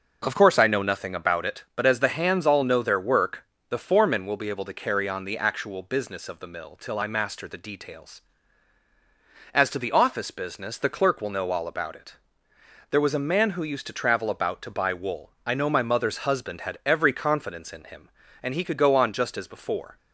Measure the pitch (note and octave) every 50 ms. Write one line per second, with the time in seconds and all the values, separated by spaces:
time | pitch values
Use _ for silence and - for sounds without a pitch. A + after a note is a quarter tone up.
0 | _ _ _ _ - C3+ C3 - G3+ F#3 - - A2+ A2 G#2+ G2+ G2 G2 G2 -
1 | - F#2+ F#2 E2+ E2 F2+ F2 E2+ E2+ G#2 - - - _ _ - A#2+ C3 B2+ A2+
2 | C3+ B2+ - D#3 E3+ F3+ F#3+ F#3 D#3 D#3 D3 C#3+ C3+ B2+ B2+ B2 A2+ A2+ G2+ F#2+
3 | F2+ A2+ C3 G#2+ F#2 - - - _ _ _ _ _ _ B2 A#2+ - - F#3 G#3
4 | A3 F#3 B2 G2+ F#2 G2 G#2 G2 G#2+ G#2 G2+ F#2+ G2 G2 F#2+ - - A2+ G#2 G2+
5 | G2 G2 F#2+ F#2+ F#2+ F#2+ G#2+ - F#2+ G#2+ - - - A2 G2 F#2+ F#2 _ B2 C3+
6 | A#2+ - G2 F2 - - F2 _ - F2 E2+ E2+ D#2+ - D#2 _ - - A2 G#2
7 | G#2 G#2+ A2 A2 G#2+ G2+ - - - F2 - F2 - A2 G2+ F#2 - - - -
8 | - - - - _ _ _ _ _ _ _ _ _ _ _ _ _ _ _ _
9 | _ _ _ _ _ _ _ - - - - C#3 C#3 C#3 - C3+ B2 A2+ F#2 E3+
10 | A#3+ C4 - A#2+ G2+ - - - F#2 F2 - - F#2+ G#2 A2+ - - - - -
11 | G3 F#3+ D#3+ - G#2+ G#2 G2 G2 F#2 F2+ F2+ F2 E2 E2+ - F2 E2 D#2+ - -
12 | _ - - _ _ _ _ _ _ _ _ _ _ - - - - _ - D3
13 | D3 C#3+ C#3 C#3+ C#3 D3+ F3+ G3+ A3+ G#3+ F3 F3+ D#3+ D#3 C#3+ C#3 - - - -
14 | - B2 A#2 A2+ A2+ G#2+ G2 - F#2 F2 F2+ _ - - F#2+ - F#2+ F#2 F#2 F2
15 | F#2 G2 F2 D2+ D2 _ _ _ _ A#2+ B2+ C3+ D3 D3 D3+ C3+ A#2+ A#2 A#2+ A#2+
16 | A#2+ A2 - - - C#3 C#3 C3 A2+ - F2 E2+ - F#2 - - _ C#3 D#3 D#3
17 | D#3+ C#3+ B2+ - - D3+ D3+ D3+ - G#2 F2 E2+ D#2+ - - D#2+ D2+ - - D2+
18 | D2 _ _ _ _ - - - - B2+ B2+ E3 F3 - D#3+ C3 D3+ C#3 C3+ C3+
19 | B2 A2+ G2+ - B2 - - G#2+ F#2 - - - - - A2 F2 - - - _
20 | _ _